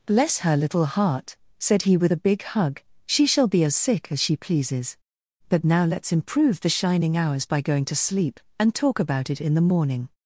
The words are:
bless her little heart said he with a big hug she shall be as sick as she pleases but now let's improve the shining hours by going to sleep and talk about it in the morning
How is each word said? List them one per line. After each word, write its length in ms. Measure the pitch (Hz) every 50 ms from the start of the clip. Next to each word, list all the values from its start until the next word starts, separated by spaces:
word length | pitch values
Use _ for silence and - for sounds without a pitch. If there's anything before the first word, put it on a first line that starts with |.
| _
bless 320 | - 208 226 285 330 - -
her 180 | - 165 151
little 280 | 143 147 151 - 175 160
heart 500 | 143 - 202 208 180 131 - - - - _ _ _ _ _
said 240 | - - 214 196 -
he 120 | 196 185
with 180 | 170 175 165
a 120 | 170 160 -
big 200 | 196 208 196 -
hug 380 | - - 220 180 143 139 - _ _ - - _
she 220 | - - - 294
shall 220 | 277 - 294 262 196
be 160 | - 175 160
as 100 | 147 143
sick 380 | - - - 233 165 - - 151
as 100 | 139
she 160 | - - 156
pleases 580 | - - - 180 151 135 - 135 127 127 - - _ _ _ _ _ _ _ _ _ _ -
but 160 | 185 165 160
now 200 | 156 165 175 175
let's 280 | 165 165 - - - 175
improve 480 | 160 - - - 285 311 277 190 -
the 80 | - 165
shining 480 | - - - 180 180 175 165 160 160
hours 300 | 170 165 156 139 139 -
by 140 | _ 156 147
going 240 | 143 - 147 143 139
to 100 | - 151
sleep 440 | - - - 196 196 180 139 - - _ _ _ -
and 160 | 214 226 -
talk 240 | - 285 277 - -
about 320 | 175 143 139 131 131 -
it 100 | 143 -
in 140 | 156 156 151
the 60 | 165
morning 480 | 170 175 185 170 156 139 131 123 123 127 _ _ _